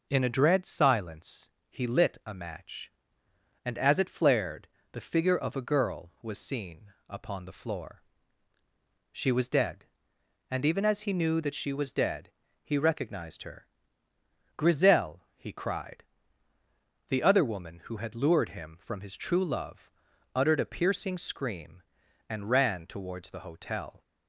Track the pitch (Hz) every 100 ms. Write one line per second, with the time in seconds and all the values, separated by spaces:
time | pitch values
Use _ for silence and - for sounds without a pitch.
0 | _ 139 127 120 151 185 - - 143 117
1 | 87 80 - - - _ _ - 123 127
2 | 175 - - 98 87 78 - - - _
3 | _ _ _ _ _ _ 127 117 139 151
4 | 185 - 156 120 90 78 - _ _ 123
5 | - 160 170 180 123 139 123 147 110 78
6 | 87 _ 113 104 - 131 92 82 104 _
7 | _ 101 - 95 90 - 117 98 78 -
8 | _ _ _ _ _ _ _ _ _ _
9 | _ - 139 123 123 143 104 - _ _
10 | _ _ _ _ _ 131 147 175 214 208
11 | - 185 160 160 151 - 143 139 139 -
12 | 107 76 - _ _ _ _ 143 156 156
13 | 117 95 82 - 82 78 _ _ _ _
14 | _ _ _ _ _ - 160 147 190 151
15 | 82 82 _ _ 110 - 117 85 - -
16 | _ _ _ _ _ _ _ _ _ _
17 | _ 131 151 196 131 101 85 87 - 110
18 | 113 113 143 170 113 95 78 80 - 101
19 | 98 - - 180 180 107 78 80 - _
20 | _ _ _ 127 139 147 113 - 180 202
21 | 196 185 - - 131 87 82 87 _ _
22 | _ _ _ 107 101 127 127 92 85 98
23 | 92 90 - 90 95 82 - 107 80 -
24 | _ _